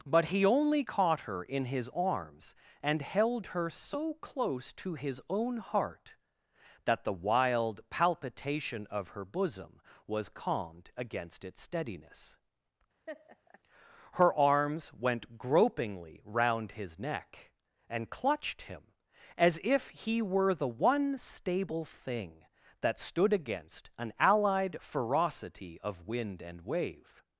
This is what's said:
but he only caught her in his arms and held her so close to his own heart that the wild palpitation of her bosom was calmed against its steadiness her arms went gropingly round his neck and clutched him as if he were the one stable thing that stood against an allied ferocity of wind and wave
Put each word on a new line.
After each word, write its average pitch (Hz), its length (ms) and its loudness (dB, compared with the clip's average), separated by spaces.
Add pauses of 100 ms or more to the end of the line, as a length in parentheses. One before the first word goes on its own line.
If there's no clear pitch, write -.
but 160 200 6
he 190 200 4
only 294 380 4
caught 175 380 2
her 92 220 -4
in 135 220 -2
his 123 240 -2
arms 95 640 -4 (260)
and 151 200 0
held 220 460 0
her 170 220 -2
so 302 460 -6
close 175 580 -4
to 180 220 -6
his 135 340 -6
own 233 280 -2
heart 175 580 -4 (680)
that 117 180 2
the 104 100 0
wild 113 760 2
palpitation 147 960 -2
of 101 220 -4
her 101 140 -10
bosom 98 580 -4 (260)
was 107 220 -2
calmed 87 680 -4
against 98 480 -8
its 92 160 -12
steadiness - 800 -10 (1700)
her 175 200 8
arms 147 600 2
went 120 440 -2
gropingly 120 880 2
round 113 480 2
his 90 260 -10
neck - 540 -8 (360)
and 117 220 -6
clutched - 520 -2
him 82 220 -12 (520)
as 170 280 4
if 262 260 2
he 226 320 -2
were 190 320 2
the 143 140 -2
one 262 500 2
stable 165 680 -4
thing 92 600 -8 (360)
that 113 180 2
stood 190 340 2
against 107 680 -4
an 117 200 -4
allied 190 600 4
ferocity 120 1000 -2
of 90 260 -6
wind 107 340 -4
and 85 220 -12
wave 98 600 -6 (160)